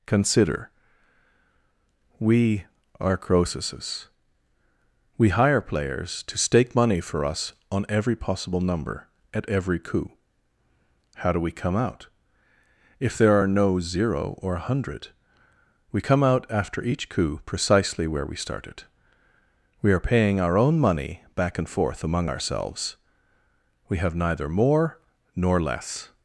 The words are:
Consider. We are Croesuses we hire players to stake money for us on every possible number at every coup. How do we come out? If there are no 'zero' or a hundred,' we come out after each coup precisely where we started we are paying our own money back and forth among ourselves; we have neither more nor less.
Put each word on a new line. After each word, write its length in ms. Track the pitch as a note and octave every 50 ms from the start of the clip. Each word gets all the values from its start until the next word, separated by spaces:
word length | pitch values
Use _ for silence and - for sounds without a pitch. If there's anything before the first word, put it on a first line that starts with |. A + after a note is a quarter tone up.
| _
Consider. 640 | - G#2+ G2+ G2+ - - B2 G#2 D#2 B1 - - - _ _ _ _ _ _ _ _ _ _ _ _ _ _ _ _ _ _ _ _ _ _ _ _ _ _ _ _ _ _
We 460 | A2 A2 A2+ A#2+ A#2+ A2+ G#2+ G2+ - _ _ _ _ _ _ -
are 180 | - F#2 F#2+
Croesuses 920 | - - - F#2 F2 F2 - - D2+ - - - A#1+ - - - - - _ _ _ _ _ _ _ _ _ _ _ _ _ _ _ _ _ _ _ _ _ _ -
we 80 | A#2 G2+
hire 320 | F2 A#2 B2+ C#3+ D3 A2+
players 640 | - - - D2+ D2 C#2 C2 - E2 E2+ - - -
to 120 | - -
stake 380 | - - - - A#2 B2+ B2 -
money 260 | A#2+ A#2+ A#2 G2+ E2+
for 240 | - - - D#2 D2
us 300 | C#2+ D#2+ - - - - _ _ _
on 140 | G2 G2 G2+
every 280 | - G#2 G#2+ G#2 B2 A2+
possible 440 | - - - F#2 - - F#2 F2+ F2+
number 480 | F#2 F#2 F2+ D#2+ C2+ A#1+ - - - _ _ _ _ _ -
at 120 | A2 -
every 300 | - G2+ G2 F2+ F#2 F2
coup. 360 | E2+ - - - F#2 - - _ _ _ _ _ _ _ _ _ _ _ _ _ _ _ _ _ _ _ _ _
How 140 | - - F2+
do 80 | E2+ F2
we 120 | E2 E2
come 240 | - - - F2+ F2+
out? 320 | G#2+ C3 G2+ - - - - _ _ _ _ _ _ _ _ _ _ _ _ _ _ _ _ _ _
If 200 | C3 A2 - -
there 200 | A2+ G#2+ G#2
are 80 | G2+ G2
no 340 | G2 G2 G2+ G2+ G2 F#2 F2+
'zero' 580 | E2+ E2+ F2 E2+ A2 A#2 F2 C#2 - - - -
or 120 | - F#2+ F2
a 60 | E2+
hundred,' 480 | - - B2+ C#3 A2+ - C#2+ - - - _ _ _ _ _ _ _ _ _ _ _ _ _ _ _ _
we 80 | - G#2
come 240 | - - C3+ C#3
out 260 | C#3 C3 B2+ A#2+ - -
after 360 | A2+ G#2 F#2+ - - - -
each 240 | A#2+ C3+ - - _
coup 320 | - - F2 D2+ D2 - -
precisely 600 | - - F2+ - - G#2 G2 F#2+ - - - E2
where 200 | D#2+ D#2 C#2+ C#2+
we 100 | - -
started 480 | - - - - G1+ - - - - - _ _ _ _ _ _ _ _ _ _ _ _ _ _ _ _ _ _ _
we 100 | - G#2
are 60 | F#2+ F2
paying 400 | - - B2 A#2 A2 G2+ G2 G2
our 180 | F2+ F2 F2
own 220 | G2+ A#2+ C#3+ E3 D#3+
money 460 | C#3+ G#2 F2 D2 C2+ - F2 - _ _ _
back 240 | - F2+ F2 - -
and 100 | D#2+ -
forth 360 | - G2+ E2+ B1 C2 - -
among 260 | D#2 E2 F2 F2 D#2+
ourselves; 680 | C2+ B1+ - - B1 G1+ G1+ G1+ - - - - - _ _ _ _ _ _ _ _ _ _ _ _ _ _ _ _ _ _ _
we 80 | G#2
have 180 | D#2+ G2 F2 D#2+
neither 360 | E2+ F2 E2+ E2 C#2+ D2 D2
more 500 | E2 F#2+ A#2 C3+ D3+ D#3 E3 D#3+ - _ _ _ _ _ _ _ _
nor 280 | F#2 F2+ F2+ F2+ F2
less. 480 | E2 C#2 A#1+ - - - - - - - _ _